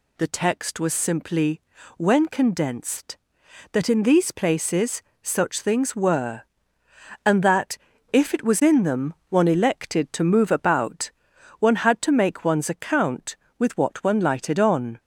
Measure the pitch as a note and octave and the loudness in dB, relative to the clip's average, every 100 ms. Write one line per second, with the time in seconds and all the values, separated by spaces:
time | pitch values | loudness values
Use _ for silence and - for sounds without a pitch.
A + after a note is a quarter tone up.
0 | _ - D#3+ - F3+ - - - D#3+ - | _ -6 -6 -2 -2 -2 -8 -6 -4 -2
1 | - E3 - E3 D3+ D#3 _ _ - - | -2 -4 -2 -2 0 -2 _ _ -20 -4
2 | E3+ C4+ D#4+ - B3+ E3+ C#3+ A#2+ - - | 2 2 2 0 0 0 -4 -4 -10 -12
3 | - - _ _ _ - - G#3 G3 A3 | -14 -20 _ _ _ -20 -4 -2 0 0
4 | G#3 D#4 - - F3 D#3+ - F3 A#3 - | 4 4 2 -4 -2 -2 -2 -2 -2 -6
5 | _ _ - - F3+ - G#3+ A#3 C4 G#3+ | _ _ -6 -2 -2 -2 -2 -2 -2 -2
6 | F#3+ D#3 A#2+ A2+ _ _ _ _ _ _ | 0 0 -4 -10 _ _ _ _ _ _
7 | - - G#3 G3+ F#3+ F#3 - - _ _ | -20 -4 0 4 4 2 0 -14 _ _
8 | _ B3 C#4+ - A3+ G#3+ D4+ D4 E3+ C3 | _ 0 2 -2 0 2 4 4 2 -2
9 | C#3 - _ F#3 E3+ E3 A#3+ - - E3+ | -4 -8 _ 2 4 4 2 -2 -4 -2
10 | D3+ - E3+ G#3+ G#3+ D#3 F3+ D3+ A2+ - | -2 -2 2 2 2 0 0 0 -2 -8
11 | - _ _ _ - - A3 A3 A3+ A#3 | -14 _ _ _ -20 -2 0 2 0 0
12 | - C#4 F#3+ - E3+ D#3 - E3+ - D4+ | 0 2 0 -2 -2 -2 -4 -8 -4 -2
13 | E3+ B2+ - - _ _ A#3+ - C#3 - | -2 -4 -12 -18 _ _ -4 0 -4 -2
14 | F#3+ G#3+ E3 C3 - D#3 G#3+ D3+ B2 A2+ | -2 0 0 -2 -4 0 2 0 -4 -10